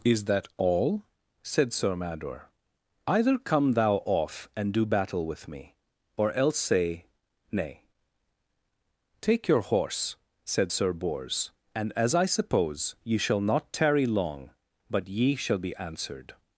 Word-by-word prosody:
Is 115 -3 +3
that 100 -2 +1
all? 95 - +2 0.4
said 140 -7 +1
Sir 100 -4 +1
Mador, 85 -3 -8 0.6
either 235 +7 +4
come 150 - +3
thou 110 -3 +4
off - - -1
and 100 -2 -2
do 110 +1 +3
battle 95 -5 0
with 80 - -8
me, 70 -4 -14 0.4
or 105 0 +2
else 140 +4 +2
say 85 -1 +1 0.5
nay. - - -4 1.4
Take 225 +2 +2
your - - +5
horse, - - 0 0.3
said 90 - 0
Sir 90 +2 +1
Bors, 65 -6 -3 0.2
and 110 -1 -3
as 115 +4 +3
I 175 +2 +5
suppose, 85 - 0
ye 115 -2 0
shall 100 0 +2
not 115 +9 0
tarry 145 -4 +4
long 85 - -2 0.4
but 95 -2 -1
ye 120 +9 +2
shall 130 -6 0
be 90 -1 -6
answered. 70 -5 -8
105 Hz, 140 wpm, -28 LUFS, 90-135 Hz, 1.4 s, your